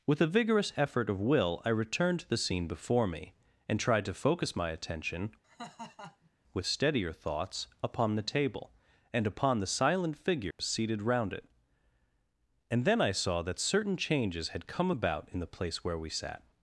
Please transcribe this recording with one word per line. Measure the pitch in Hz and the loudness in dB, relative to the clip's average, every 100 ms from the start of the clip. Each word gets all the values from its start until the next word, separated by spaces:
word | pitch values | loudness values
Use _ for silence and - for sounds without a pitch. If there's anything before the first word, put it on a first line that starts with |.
| - | 2
With | 147 | 4
a | 165 | 4
vigorous | 202 226 214 - - | 4 4 4 2 0
effort | 135 123 104 | 0 2 0
of | 95 | 0
will | 104 143 87 85 | 4 4 4 2
I | 117 | 2
returned | 110 110 - 175 175 | 2 0 0 2 0
to | - | -2
the | 117 | -2
scene | - 90 85 | 0 -2 -2
before | 87 - 120 | -6 2 2
me, | 104 80 90 _ _ _ - | 2 -2 -10 _ _ _ -4
and | 107 | 0
tried | - 107 | 2 2
to | 98 | 0
focus | 87 135 170 139 | -2 0 0 -2
my | 95 85 | -2 -4
attention, | 80 - 80 - 85 104 - _ _ 233 - 220 - 202 _ _ _ _ | -4 -6 -6 -6 -6 -6 -8 _ _ -16 -14 -16 -14 -18 _ _ _ _
with | 95 | -6
steadier | - - 143 139 87 | -4 0 2 0 -2
thoughts, | 80 82 76 92 - - _ | -4 -4 -4 -4 -8 -12 _
upon | 120 - 110 | -6 0 0
the | 107 | 0
table, | 101 143 139 - - _ _ _ _ | -2 -2 -2 -4 -14 _ _ _ _
and | 120 104 | -2 -2
upon | - 139 120 | 2 2 2
the | 95 | 0
silent | - 135 190 170 147 | 2 2 2 -2 -2
figures | - 165 92 - | -2 0 -2 -6
seated | - - 110 110 | -6 -2 -2 0
round | 104 123 101 | 0 0 0
it. | 90 - _ _ _ _ _ _ _ _ _ _ _ _ | -6 -12 _ _ _ _ _ _ _ _ _ _ _ _
And | 117 | 2
then | 123 233 | 4 4
I | 131 | 2
saw | 92 - 87 | 2 0 0
that | 85 87 | -2 -4
certain | - 196 208 180 | 0 0 0 -2
changes | - 151 107 85 80 | 0 2 2 -2 -6
had | 85 | -8
come | - - 185 | -8 -2 -2
about | 147 95 76 - | 0 0 -2 -4
in | 90 | -6
the | 82 | -6
place | - 87 - | -4 -4 -4
where | 87 82 | -4 -4
we | 80 | -4
sat. | - 76 76 _ _ | -6 -8 -12 _ _